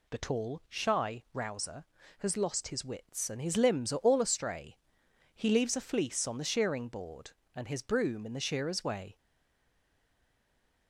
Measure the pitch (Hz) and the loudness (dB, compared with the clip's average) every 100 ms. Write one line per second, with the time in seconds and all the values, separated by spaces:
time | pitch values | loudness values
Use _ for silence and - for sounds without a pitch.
0 | _ 117 - 127 110 151 _ - - 202 | _ -8 -2 -2 -2 -6 _ -4 2 2
1 | 110 117 _ 131 110 104 - 110 165 _ | 0 -4 _ -6 -6 -4 -6 -8 -16 _
2 | - - 202 208 185 - - 135 131 107 | -20 -4 -2 0 0 0 -4 -6 -6 -8
3 | _ - - 113 160 190 247 156 120 139 | _ -6 -6 -2 0 6 6 4 0 4
4 | 226 262 233 - 127 85 143 - _ _ | 6 6 4 0 -2 -6 -10 -20 _ _
5 | _ _ _ - 220 220 247 262 - 247 | _ _ _ -2 4 4 4 -2 0 0
6 | 135 - - 120 151 233 208 135 120 107 | 0 0 -2 -2 0 2 2 0 -4 -8
7 | 87 76 - _ _ - 117 139 - 233 | -8 -12 -16 _ _ -10 -6 -6 0 2
8 | 185 110 110 127 - 139 147 185 147 101 | 2 -2 -6 -4 -2 -2 -2 -2 -2 -4
9 | 98 - _ _ _ _ _ _ _ _ | -8 -16 _ _ _ _ _ _ _ _
10 | _ _ _ _ _ _ _ _ | _ _ _ _ _ _ _ _